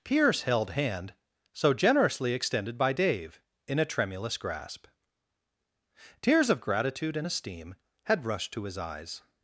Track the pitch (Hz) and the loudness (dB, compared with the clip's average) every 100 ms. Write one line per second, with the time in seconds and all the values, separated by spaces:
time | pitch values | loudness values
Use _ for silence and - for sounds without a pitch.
0 | - 285 285 - - 120 101 92 143 95 | 0 4 4 2 2 2 2 -2 -2 -4
1 | 95 - _ _ _ - 151 123 202 285 | -8 -14 _ _ _ 2 2 6 6 6
2 | 185 - 123 123 - 117 104 120 131 135 | 4 2 -2 -2 0 -2 -2 0 0 2
3 | 185 107 78 - _ _ - 139 156 - | 2 0 -6 -16 _ _ -4 0 0 0
4 | 98 95 110 - 95 78 - - - _ | -2 -2 -6 -4 -4 -6 -10 -16 -18 _
5 | _ _ _ _ _ _ _ _ _ _ | _ _ _ _ _ _ _ _ _ _
6 | - _ - 320 247 151 - 101 131 - | -20 _ 4 4 4 2 2 0 0 -4
7 | 160 156 170 - 101 85 82 95 _ _ | -6 -4 -4 -6 -8 -12 -14 -16 _ _
8 | - 131 113 101 - - 101 92 82 76 | -2 -2 0 -4 -4 -6 -6 -6 -6 -8
9 | 82 - _ _ | -12 -16 _ _